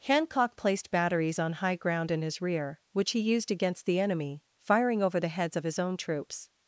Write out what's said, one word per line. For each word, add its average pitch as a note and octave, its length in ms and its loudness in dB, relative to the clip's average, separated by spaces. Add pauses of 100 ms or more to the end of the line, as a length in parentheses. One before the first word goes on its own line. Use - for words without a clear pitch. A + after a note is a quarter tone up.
Hancock C4+ 520 2
placed - 360 -2
batteries E3+ 500 2
on E3 180 -2
high F#3 160 0
ground E3+ 340 -2
in D#3+ 120 0
his D#3+ 200 -4
rear, D#3 380 -2 (140)
which F#3+ 180 0
he A#3+ 80 0
used A3 320 0
against F3+ 340 0
the F3+ 140 2
enemy, D#3 460 -2 (120)
firing A3+ 460 2
over F#3 160 2
the E3+ 80 0
heads E3+ 300 -2
of D#3 80 -2
his E3 120 -2
own F#3 200 -2
troops. - 520 -6 (200)